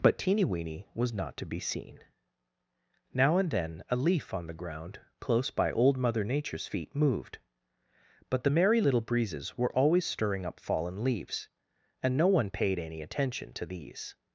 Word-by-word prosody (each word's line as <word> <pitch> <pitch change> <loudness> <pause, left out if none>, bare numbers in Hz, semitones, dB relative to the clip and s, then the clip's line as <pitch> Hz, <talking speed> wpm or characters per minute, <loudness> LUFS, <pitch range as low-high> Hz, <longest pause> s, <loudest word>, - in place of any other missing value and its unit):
But - - +6
Teeny 195 +2 +3
Weeny 85 - -3
was 120 0 0
not 100 - -5
to - - -5
be - - -5
seen. - - -5 1.1
Now 135 +7 +5
and 190 -4 +2
then 80 -5 -3
a 125 - +2
leaf 160 +5 +1
on 85 -3 -4
the 85 - -8
ground 85 +2 -9 0.2
close 125 0 +1
by - - +1
Old 130 +4 +5
Mother 120 -4 +1
Nature's 140 +8 -2
feet - - -6
moved, 145 -6 +1 0.9
but 130 -1 0
the 140 - +5
Merry 190 +10 +5
Little 135 - +4
Breezes 115 - -2
were 125 0 0
always 155 +7 +5
stirring 100 - -1
up - - -7
fallen 90 +6 -2
leaves, 125 -6 -2 0.6
and 130 +1 +2
no 170 +4 +5
one 165 - +4
paid 95 -1 0
any 80 -2 -6
attention 130 - -3
to - - -5
these. 90 -6 -9
120 Hz, 175 wpm, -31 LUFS, 90-140 Hz, 1.1 s, But